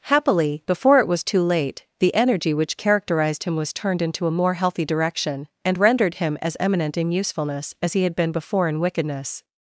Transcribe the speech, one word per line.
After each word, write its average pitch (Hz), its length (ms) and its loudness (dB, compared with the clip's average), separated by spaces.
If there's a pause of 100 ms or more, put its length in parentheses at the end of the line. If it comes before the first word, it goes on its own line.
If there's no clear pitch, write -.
Happily, 170 600 2
before 262 340 4
it - 80 2
was 175 160 -2
too 185 200 2
late, 170 420 -2 (140)
the 180 160 4
energy 208 380 2
which 151 240 -2
characterized 160 680 0
him 165 140 -2
was 156 160 -4
turned 185 280 -2
into 165 260 -2
a 165 100 0
more 180 160 2
healthy 175 320 -2
direction, 156 640 -4 (160)
and 185 120 0
rendered 208 400 2
him 156 240 -2
as 165 200 -4
eminent 175 360 0
in 170 140 0
usefulness 151 720 -4
as 175 120 -2
he 185 100 2
had 170 100 -2
been 165 180 0
before 170 360 -2
in 156 120 -2
wickedness. 151 600 -4 (200)